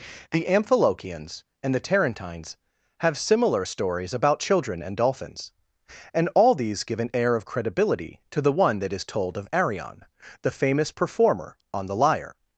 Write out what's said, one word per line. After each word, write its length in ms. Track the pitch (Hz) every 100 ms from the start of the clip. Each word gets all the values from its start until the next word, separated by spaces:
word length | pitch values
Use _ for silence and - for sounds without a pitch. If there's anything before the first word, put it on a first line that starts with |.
| - - -
The 160 | 165 -
Amphilochians 960 | 190 214 254 127 92 92 82 78 - _ _
and 140 | 135
the 40 | 127
Tarentines 760 | - 196 151 107 90 85 80 - _ _ _ _
have 180 | 165 143
similar 480 | - 220 240 110
stories 480 | 92 - 98 87 92
about 260 | 120 147 151
children 420 | - 190 113 85
and 140 | 82
dolphins; 560 | 101 120 131 78 - - _ _ _ _ - -
and 160 | 160 170
all 200 | - 240
these 300 | 180 110 101
give 160 | - 107
an 100 | 117
air 220 | 123 120
of 100 | 117
credibility 760 | - 127 110 92 214 110 82 - _
to 100 | 156
the 120 | 139
one 260 | 143 170 107
that 140 | 95
is 100 | 92
told 340 | - 110 90 90
of 120 | 98
Arion, 540 | 170 165 95 - - - _ - -
the 120 | 131
famous 380 | - 135 143 156
performer 640 | - 175 - 226 104 73 _ _
on 140 | 101 95
the 100 | 101
lyre. 400 | 147 117 67 - _